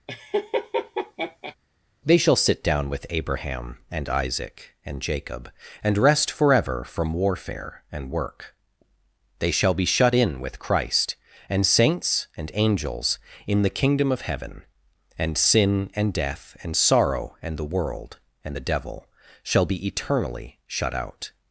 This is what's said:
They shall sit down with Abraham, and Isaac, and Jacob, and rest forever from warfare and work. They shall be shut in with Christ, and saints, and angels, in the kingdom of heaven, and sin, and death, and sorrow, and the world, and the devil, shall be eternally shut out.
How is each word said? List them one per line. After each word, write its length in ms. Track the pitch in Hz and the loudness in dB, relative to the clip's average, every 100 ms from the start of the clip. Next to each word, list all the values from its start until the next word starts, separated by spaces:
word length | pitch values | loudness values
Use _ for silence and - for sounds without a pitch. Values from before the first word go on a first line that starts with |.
| - - - 403 - - - 508 - - - - 330 - 147 - _ _ _ _ 139 | -14 -16 -4 -4 0 -4 -2 -4 -4 -8 -8 -8 -10 -8 -16 -16 _ _ _ _ 4
They 120 | 170 | 4
shall 180 | 165 127 | 6 4
sit 260 | - 95 | 2 2
down 280 | - 73 69 | 2 0 0
with 160 | 71 - | -4 -4
Abraham, 720 | 85 73 67 73 64 60 - - | -4 -2 -4 -4 -6 -8 -14 -8
and 200 | 82 71 | -6 -2
Isaac, 640 | 67 65 - 60 - - _ | -2 -2 -4 -8 -12 -20 _
and 180 | - 69 | -10 -8
Jacob, 480 | - 71 - 60 - - - - | -4 -4 -4 -10 -12 -20 -20 -4
and 160 | 107 101 | 0 6
rest 320 | 131 151 - | 6 4 0
forever 540 | - 147 127 69 64 | 2 4 4 2 -4
from 300 | 60 - 80 | -4 -2 0
warfare 680 | 80 98 90 - 53 - - _ | 2 0 0 -6 -10 -10 -16 _
and 220 | 76 67 | -10 -4
work. 420 | 80 - - - _ _ _ _ _ _ _ _ _ | -4 -4 -10 -20 _ _ _ _ _ _ _ _ _
They 120 | 87 | -2
shall 220 | - 98 | 2 2
be 120 | 90 87 | 2 0
shut 280 | - 123 | 4 4
in 280 | 120 110 65 | 4 2 0
with 180 | 65 - | -8 -8
Christ, 560 | - 90 62 - - - _ - - | 0 0 2 -2 -2 -8 _ -20 -2
and 180 | 98 98 | 0 2
saints, 600 | - 120 170 - - - - | 4 4 2 -2 -4 -6 -10
and 140 | 78 | -6
angels, 640 | 104 110 101 76 60 60 - - - - | 0 2 2 -2 -4 -4 -6 -10 -16 0
in 180 | 104 | 2
the 120 | 101 - | 2 2
kingdom 360 | 135 139 139 | 2 2 2
of 100 | 127 | 0
heaven, 420 | - 69 57 50 - _ _ _ _ - | -4 -6 -8 -14 -20 _ _ _ _ -4
and 180 | 82 78 | -2 0
sin, 540 | - 110 98 98 98 | 4 4 4 2 0
and 200 | - 104 | -2 0
death, 420 | 87 71 73 - - | 0 -4 -6 -14 -12
and 140 | 82 80 | -6 0
sorrow, 600 | - 127 82 64 53 _ | 4 4 4 0 -6 _
and 160 | 82 78 | -6 -4
the 80 | 76 | -2
world, 520 | 90 76 55 55 - _ _ 78 | -2 -2 -4 -10 -18 _ _ -8
and 100 | |
the 80 | 69 | -6
devil, 460 | 65 76 62 53 _ _ - - | -2 -2 -2 -12 _ _ -20 -18
shall 220 | - - | 0 2
be 220 | 87 95 95 | 4 0 -2
eternally 720 | - - 139 76 58 55 _ _ | -6 -2 -2 0 -6 -12 _ _
shut 260 | - 64 | -4 -4
out. 380 | 64 53 _ - _ _ | -2 -6 _ -14 _ _